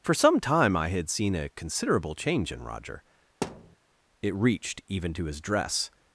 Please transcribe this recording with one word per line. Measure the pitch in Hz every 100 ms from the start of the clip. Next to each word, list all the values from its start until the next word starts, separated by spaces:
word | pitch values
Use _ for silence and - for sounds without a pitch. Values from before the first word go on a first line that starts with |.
For | -
some | 165 294 311
time | 127 160 120
I | 90 80
had | 92 82
seen | - 101
a | 90 73
considerable | - 82 - 240 123 78
change | 78 - 160 87
in | 60
Roger. | 57 57 - - _ _ _ _ - - - _ _ _ _ _
It | 104
reached | 98 120 104 - - -
even | 98 85
to | 82
his | 80 73
dress. | 90 104 - - - _ _